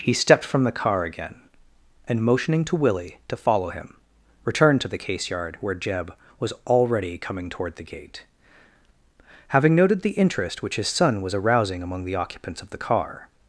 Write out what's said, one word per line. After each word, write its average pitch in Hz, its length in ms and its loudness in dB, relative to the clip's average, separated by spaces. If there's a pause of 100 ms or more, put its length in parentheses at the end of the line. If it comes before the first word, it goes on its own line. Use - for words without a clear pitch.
He 120 120 0
stepped - 320 4
from 135 180 0
the 120 80 2
car 98 320 0
again 85 320 -10 (720)
and 113 160 0
motioning 156 420 2
to 180 100 -2
Willie 101 520 0
to 127 100 -6
follow 98 320 0
him 87 280 -12 (460)
returned 143 380 4
to - 60 -6
the 98 100 -6
Case - 320 -6
yard 87 320 -6
where 101 140 -2
Jeb 90 400 -6 (240)
was 113 140 -4 (120)
already 117 540 2
coming 90 320 -8
toward 87 240 -6
the - 80 -16
gate, - 420 -16 (1200)
having 156 280 6
noted 185 240 4
the 208 160 -4
interest 101 460 0
which 104 140 -6
his 107 120 -4
son 127 320 2
was 92 140 -4
arousing 98 480 2
among 92 240 -6
the 92 100 -4
occupants - 460 -8
of 95 80 -20
the 101 80 -12
car. 73 500 -2 (200)